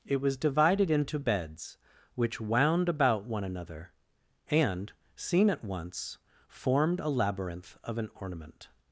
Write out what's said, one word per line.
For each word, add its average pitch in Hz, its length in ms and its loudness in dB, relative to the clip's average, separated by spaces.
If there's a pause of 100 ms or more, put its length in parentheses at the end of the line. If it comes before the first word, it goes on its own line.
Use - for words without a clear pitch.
It 139 120 0
was 135 200 0
divided 160 520 4
into 147 300 0
beds, 90 600 -4 (380)
which 120 240 0
wound 147 500 2
about 123 360 2
one 110 180 -2
another, 85 480 -6 (580)
and, 107 420 0 (240)
seen 202 340 2
at - 140 -2
once, 90 540 -8 (300)
formed 151 520 0
a 156 100 -4
labyrinth 98 760 -2
of 113 140 -4
an 110 180 -4
ornament. 82 520 -10 (240)